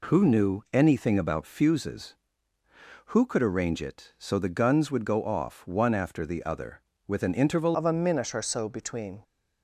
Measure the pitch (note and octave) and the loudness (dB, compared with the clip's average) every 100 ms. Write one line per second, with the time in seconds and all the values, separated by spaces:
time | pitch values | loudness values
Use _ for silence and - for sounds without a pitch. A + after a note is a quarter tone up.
0 | - E3 F#3+ A2 G2+ F#2+ _ B2 D#3 C3 | 4 4 6 4 4 0 _ 4 4 4
1 | A#2+ G2+ E2+ D#2 - - D3 D#3+ D#2 D#2+ | 2 2 0 -4 -6 0 0 0 -4 -12
2 | - _ _ _ _ _ _ _ - - | -16 _ _ _ _ _ _ _ -20 -20
3 | - G#3+ B3+ - A#2 F2+ F2 D#2 C#2 - | 0 0 2 0 0 0 -2 -2 -6 -12
4 | - _ - G2+ F2+ F2+ A#2+ D3 C#3+ C3 | -20 _ -4 -2 -2 0 2 2 0 -4
5 | G#2 G#2+ G#2 G2 B1 - - F2+ A#2+ G#2+ | -2 -2 -2 -4 -6 -10 -6 0 0 0
6 | F2+ - D#2 E2+ E2 D#2+ A#1 - _ _ | -2 -6 -6 -6 -6 -8 -10 -16 _ _
7 | - G2+ F#2+ E2+ D3 E3+ E3 E3 E3 E3 | -6 -2 -2 2 0 2 0 0 0 0
8 | F3 D#3 A2+ A2+ - B2 G#2+ A2 - A#2+ | 0 0 -2 -6 -6 -6 -6 -8 -10 -8
9 | G#2 G2 _ _ _ _ | -10 -12 _ _ _ _